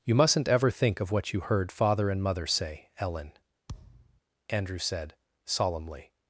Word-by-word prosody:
"You 115 - +2
mustn't 155 0 +6
ever 125 +1 +5
think 115 -6 0
of 100 -1 -5
what 105 -2 -1
you 100 - -2
heard 95 0 -1
father 105 -2 +2
and 95 0 -2
mother 95 -4 -2
say, 75 -1 -1
Ellen," 80 -5 -6 1.2
Andrew 95 -4 -3
said, 80 - -4 0.3
solemnly. 80 -5 -3
95 Hz, 150 wpm, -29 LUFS, 85-110 Hz, 1.2 s, mustn't